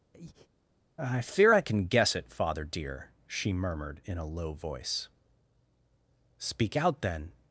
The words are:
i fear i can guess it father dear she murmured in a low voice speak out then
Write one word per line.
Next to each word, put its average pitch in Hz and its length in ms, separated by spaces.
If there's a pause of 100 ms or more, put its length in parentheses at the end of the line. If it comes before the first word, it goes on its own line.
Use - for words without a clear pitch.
(1000)
i 127 220
fear 214 320
i 208 100
can 104 240
guess 110 300
it 85 180
father 80 300
dear 71 480 (160)
she - 260
murmured 78 520
in 92 120
a 80 80
low 80 280
voice 76 560 (1300)
speak - 360
out 151 280
then 82 300 (180)